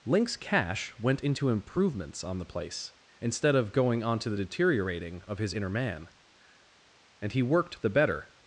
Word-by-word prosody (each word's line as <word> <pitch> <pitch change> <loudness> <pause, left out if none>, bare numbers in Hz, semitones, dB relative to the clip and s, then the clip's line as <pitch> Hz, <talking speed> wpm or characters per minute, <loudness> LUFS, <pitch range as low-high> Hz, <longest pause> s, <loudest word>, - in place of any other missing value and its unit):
Link's 230 +6 +3
cash 200 - 0
went 130 +5 +1
into 140 -1 +1
improvements 105 - -1
on 95 +1 -5
the 90 - -7
place, - - -7 0.3
instead 120 +5 +3
of 120 -6 +3
going 120 -1 +3
onto 115 0 -1
the 105 - -2
deteriorating 95 - 0
of 105 -2 -7
his 110 -2 -2
inner 100 -3 -3
man. 100 -8 -3 1.1
And 105 0 -5
he 130 - +2
worked 165 +8 +2
the - - +2
better. - - +2
115 Hz, 165 wpm, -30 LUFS, 100-135 Hz, 1.1 s, Link's